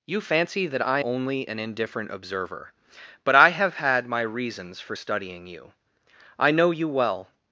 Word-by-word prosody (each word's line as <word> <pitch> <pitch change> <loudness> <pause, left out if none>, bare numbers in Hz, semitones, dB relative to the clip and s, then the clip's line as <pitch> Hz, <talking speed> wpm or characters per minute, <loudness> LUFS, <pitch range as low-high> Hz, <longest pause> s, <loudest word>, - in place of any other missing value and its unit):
You 195 +7 -4
fancy 175 +1 0
that 135 -7 -3
I 130 +2 +1
only 130 +1 -4
an 110 +1 -7
indifferent 110 0 -6
observer; 95 -2 -9 0.5
but - - +4
I - - +11
have 190 0 -1
had 130 -4 +1
my 120 0 -2
reasons 110 -6 -7
for - - -10
studying 95 -4 -7
you. 90 -1 -18 0.7
I 145 - +5
know 170 +3 +4
you 165 -1 -3
well. 125 -10 -2
125 Hz, 170 wpm, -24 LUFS, 105-155 Hz, 0.7 s, I